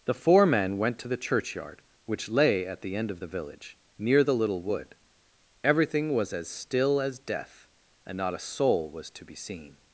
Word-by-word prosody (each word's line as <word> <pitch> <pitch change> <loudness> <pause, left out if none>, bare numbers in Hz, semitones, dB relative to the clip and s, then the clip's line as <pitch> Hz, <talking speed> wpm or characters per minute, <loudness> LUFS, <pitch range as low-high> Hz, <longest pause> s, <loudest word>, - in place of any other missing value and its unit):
The - - +1
four 190 +4 +7
men 100 - +2
went 115 +3 0
to - - -10
the 125 0 -2
churchyard, 125 -1 -4 0.2
which 105 -1 -5
lay 115 -7 +3
at 95 0 -9
the 95 0 -7
end 110 0 -3
of 90 -2 -12
the 90 - -9
village, - - -10 0.2
near 130 +7 +5
the 140 -2 +2
little 105 -6 -1
wood. - - -5 0.7
Everything 150 +1 +2
was 100 - -1
as 85 -1 -6
still 135 +6 0
as 135 -2 -4
death, 135 - -8 0.4
and 95 - -10
not 95 -1 -2
a 90 - -7
soul 80 -1 0
was 80 +2 -12
to - - -16
be - - -18
seen. 75 -3 -12
110 Hz, 200 wpm, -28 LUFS, 95-140 Hz, 0.7 s, four